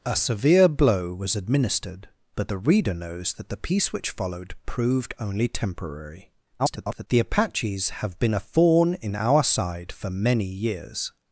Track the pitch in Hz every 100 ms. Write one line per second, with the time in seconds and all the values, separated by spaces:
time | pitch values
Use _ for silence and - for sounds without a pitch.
0 | 127 110 - 110 135 180 185 143 135 95
1 | 90 90 98 107 95 143 113 - 95 92
2 | - _ _ - 101 95 110 208 135 85
3 | 85 87 90 - - 107 - - - 101
4 | - - 92 90 92 - - - 120 131
5 | - - 104 98 120 - 104 85 85 73
6 | 76 85 - _ _ _ 135 - - -
7 | - 120 117 - 220 - 110 98 - -
8 | 101 - 117 101 - - 170 165 170 180
9 | 107 101 113 147 135 - 90 87 87 -
10 | 98 92 110 120 95 95 113 92 76 -
11 | - _ _